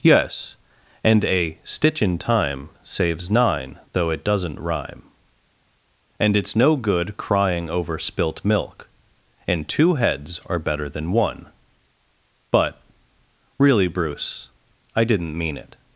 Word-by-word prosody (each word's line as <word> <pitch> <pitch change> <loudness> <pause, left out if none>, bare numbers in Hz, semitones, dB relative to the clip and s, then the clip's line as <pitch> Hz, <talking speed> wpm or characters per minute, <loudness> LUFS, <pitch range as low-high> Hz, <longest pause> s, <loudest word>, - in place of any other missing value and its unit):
'Yes, - - +4 0.5
and 110 -1 +5
a 85 -4 0
stitch 155 +1 +1
in 90 -5 +2
time 80 - -1
saves 85 +1 -1
nine 100 - +1
though 85 -2 +1
it 80 - -3
doesn't 95 -8 -1
rhyme. 85 -2 -5 1.2
And 105 -1 +3
it's 105 - +1
no 135 +8 +5
good 105 -5 -1
crying 95 -5 0
over 85 0 -2
spilt 80 -1 -2
milk, 105 0 -1 0.6
and 80 -4 -1
two 170 +3 +4
heads 85 - -1
are 85 - -1
better 75 -2 -3
than 75 +5 -5
one. 115 -1 -1 1.0
But, - - +2 0.7
really, 135 -9 +5
Bruce, 80 -4 -4 0.5
I 115 - +4
didn't 85 -9 -1
mean 80 -3 -3
it.' - - -16
90 Hz, 130 wpm, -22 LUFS, 80-110 Hz, 1.2 s, and